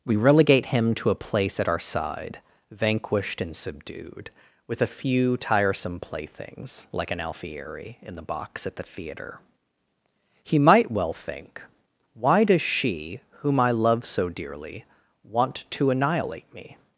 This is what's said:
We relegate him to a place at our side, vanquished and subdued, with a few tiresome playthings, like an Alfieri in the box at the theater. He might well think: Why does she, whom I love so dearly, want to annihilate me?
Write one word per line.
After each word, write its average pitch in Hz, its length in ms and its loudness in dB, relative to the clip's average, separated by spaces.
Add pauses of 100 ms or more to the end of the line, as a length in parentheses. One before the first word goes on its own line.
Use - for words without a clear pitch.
We 117 100 2
relegate 139 520 6
him 113 280 2
to - 160 2
a 92 40 2
place - 440 0
at 101 80 2
our 85 120 0
side, - 600 -4 (320)
vanquished 110 680 -2
and 85 160 -6
subdued, 82 760 -8 (360)
with - 140 -4
a 117 60 4
few 127 500 0
tiresome 98 640 0
playthings, - 920 -10
like 85 200 -4
an 87 80 -4
Alfieri 78 800 -10
in 98 140 -12
the 82 80 -12
box - 420 -6
at - 120 -6
the 87 60 -10
theater. - 580 -12 (1000)
He - 140 0
might 165 340 6
well 90 220 -2
think: - 480 -12 (520)
Why 151 320 4
does 196 160 4
she, 87 580 -2 (220)
whom 143 180 2
I 123 140 4
love 117 320 2
so 90 240 0
dearly, 80 560 -10 (400)
want 120 460 -2
to 139 200 2
annihilate 135 600 -2
me? - 240 -18 (200)